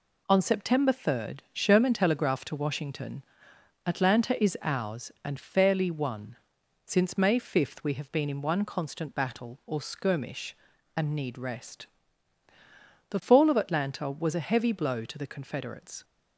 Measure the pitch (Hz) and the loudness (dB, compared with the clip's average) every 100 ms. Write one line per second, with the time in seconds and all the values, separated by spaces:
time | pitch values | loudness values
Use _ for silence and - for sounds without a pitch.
0 | _ _ - 196 - 208 - 262 269 254 | _ _ 2 4 4 -2 2 2 2 0
1 | - 127 107 127 _ - - 208 262 233 | -2 -2 -4 -10 _ -4 4 6 6 2
2 | 175 151 143 131 - 143 147 - 143 - | 2 2 0 -2 -4 -4 -4 -4 -8 -8
3 | 117 123 - _ - - _ _ - - | -10 -10 -14 _ -20 -20 _ _ -6 2
4 | 185 220 226 - 202 - - 135 107 113 | 4 4 2 2 2 2 -2 -2 -4 -8
5 | - _ - 135 - 190 190 190 185 156 | -12 _ -8 -8 -2 2 4 2 -2 -2
6 | 143 107 104 120 _ _ _ _ - 185 | -4 -4 -12 -18 _ _ _ _ -2 0
7 | 180 - 190 240 - 170 143 - 151 135 | 0 2 2 2 0 0 0 -4 -6 -6
8 | 143 160 147 143 147 180 208 - 156 - | -4 -4 -2 -4 -2 -2 -2 -4 -6 -8
9 | 156 - 131 - 120 127 - 151 - - | -6 -4 -4 -4 -14 -14 -6 -6 -6 -4
10 | 190 170 120 - - - _ _ _ - | -2 -2 -4 -10 -14 -16 _ _ _ -4
11 | 151 151 127 120 127 113 - - - _ | -2 -2 -4 -6 -8 -8 -12 -20 -20 _
12 | _ _ _ _ _ _ - - - _ | _ _ _ _ _ _ -20 -20 -20 _
13 | _ - - 254 311 247 - 156 139 - | _ -6 6 8 8 4 2 0 -2 -4
14 | 143 147 165 170 135 226 233 208 143 120 | -6 -2 -2 -2 0 0 2 0 -2 -2
15 | 113 139 143 - 135 - 123 117 - - | -6 -10 -10 -10 -8 -8 -8 -12 -14 -18
16 | _ _ _ | _ _ _